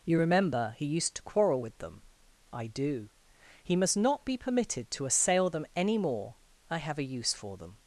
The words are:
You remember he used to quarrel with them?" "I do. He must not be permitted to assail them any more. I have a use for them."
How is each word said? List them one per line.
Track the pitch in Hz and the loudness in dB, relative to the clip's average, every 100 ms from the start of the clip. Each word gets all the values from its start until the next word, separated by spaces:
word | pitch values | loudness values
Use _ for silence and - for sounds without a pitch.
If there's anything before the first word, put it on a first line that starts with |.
You | - | 2
remember | 165 165 180 190 123 110 117 | 2 4 4 4 0 -2 -4
he | |
used | 147 165 - | -2 -2 -2
to | - | -6
quarrel | - 208 202 131 | -2 2 4 2
with | 113 - | -2 -10
them?" | 82 85 - _ - _ _ | -14 -14 -20 _ -20 _ _
"I | 120 117 | -10 -8
do. | 120 143 131 104 _ _ _ - - | -4 -2 -4 -8 _ _ _ -20 -18
He | - 180 | 0 2
must | 185 202 | 2 4
not | 240 285 - | 2 2 -2
be | 254 | -4
permitted | - 247 233 - 113 | 0 0 0 -6 -8
to | - 135 | -6 -2
assail | - - 185 185 | 2 4 4 4
them | 165 151 175 | 0 -4 0
any | 196 220 | 2 2
more. | 170 113 107 - _ _ _ | 0 -2 -6 -14 _ _ _
I | 165 | -6
have | 151 147 | -4 -4
a | 135 127 | -4 -2
use | 110 | -4
for | - 101 95 | -4 -8 -12
them." | 85 101 | -14 -18